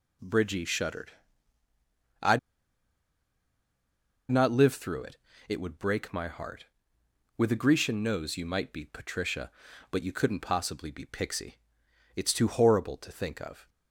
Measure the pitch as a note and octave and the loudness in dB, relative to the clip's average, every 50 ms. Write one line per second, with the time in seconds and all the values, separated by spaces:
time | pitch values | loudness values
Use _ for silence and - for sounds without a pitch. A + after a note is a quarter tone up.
0 | _ _ _ _ - F#2 G#2+ A2 A2 G2+ G2 F#2 E2+ - - - F#2 D#2+ D#2+ - | _ _ _ _ -10 0 2 2 2 2 -2 -4 -2 -2 -2 -2 -2 -4 -4 -8
1 | - - - _ _ _ _ _ _ _ _ _ _ _ _ _ _ _ _ _ | -14 -14 -20 _ _ _ _ _ _ _ _ _ _ _ _ _ _ _ _ _
2 | _ _ _ _ - G2+ A2 A#2+ _ _ _ _ _ _ _ _ _ _ _ _ | _ _ _ _ 2 4 4 2 _ _ _ _ _ _ _ _ _ _ _ _
3 | _ _ _ _ _ _ _ _ _ _ _ _ _ _ _ _ _ _ _ _ | _ _ _ _ _ _ _ _ _ _ _ _ _ _ _ _ _ _ _ _
4 | _ _ _ _ _ - B2 B2+ C3 A#2+ A#2+ B2 C#3 C3+ - - - - E2 C2+ | _ _ _ _ _ 2 4 4 4 4 8 8 8 8 6 0 -6 -6 -6 -6
5 | - - - _ _ _ - - - - G#2 - F2 F2 D#2+ _ - G2 G2+ G#2+ | -8 -12 -16 _ _ _ -20 -20 -6 -6 -4 -4 -4 -8 -8 _ -2 0 0 0
6 | - - - F2 E2+ E2 - - - - F2+ - - _ _ _ _ _ _ _ | -4 -6 -6 -6 -6 -6 -8 -10 -12 -12 -12 -16 -20 _ _ _ _ _ _ _
7 | _ _ _ _ _ _ _ - A#2 A2 A#2+ - - C#3 D3+ D3+ - - A2+ G#2 | _ _ _ _ _ _ _ 0 2 2 2 2 6 4 6 6 4 0 0 -2
8 | G#2+ A2+ G#2+ F2 D#2 D#2 - F2+ E2+ E2+ F2+ G2 - - - D#2 D2+ - - - | 0 -2 -2 -2 -4 -6 -6 -6 -6 -2 -2 -4 -4 -4 -10 -12 -12 -12 -16 -14
9 | - - - F#2 F2+ - - - B1+ - _ - - - - - - _ - F#2+ | -14 -8 -6 -4 -4 -2 -4 -6 -8 -10 _ -20 -20 -20 -20 -20 -12 _ -4 -4
10 | E2 F#2 - - - A#2+ G#2 F2 - - F#2 F2 - - - C#2+ - D#2 C#2+ - | -2 -4 -2 0 0 0 0 -4 -2 -2 -2 -2 -2 -4 -8 -8 -10 -12 -10 -12
11 | - _ - - F#2 - - - - - - _ _ _ _ _ _ _ _ _ | -14 _ -6 -6 -6 -4 -4 -8 -8 -10 -18 _ _ _ _ _ _ _ _ _
12 | _ _ _ - - - - - A#2+ G#2 - - A#2 A#2 A2 G2 E2+ - C2 - | _ _ _ -4 -2 -2 2 2 2 2 4 6 6 8 8 6 2 -4 -10 -10
13 | - - - - G2 D#2+ - - - - - - - _ _ _ _ _ | -12 -18 -8 -8 -8 -8 -6 -10 -12 -12 -12 -16 -20 _ _ _ _ _